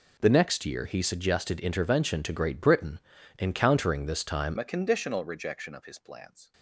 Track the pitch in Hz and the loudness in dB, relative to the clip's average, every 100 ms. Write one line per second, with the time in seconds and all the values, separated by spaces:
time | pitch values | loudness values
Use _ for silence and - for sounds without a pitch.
0 | _ _ 107 139 180 - - 62 60 92 | _ _ 6 6 4 0 -4 -4 -4 -2
1 | 92 87 92 87 - 85 90 90 87 139 | -2 -2 0 0 -2 -2 -2 0 2 2
2 | 160 80 78 82 80 67 143 165 78 80 | 2 -2 -4 -2 -2 2 4 4 2 -10
3 | _ - - - 95 90 120 143 92 71 | _ -20 -20 -4 -4 2 4 4 2 -2
4 | 71 76 - 76 73 80 123 175 190 226 | -4 -6 -4 -2 -2 -4 -4 -4 -2 -2
5 | 151 101 80 82 80 73 - 69 - - | -2 -6 -6 -8 -8 -8 -12 -14 -16 -20
6 | - 64 50 - - _ | -18 -18 -18 -20 -20 _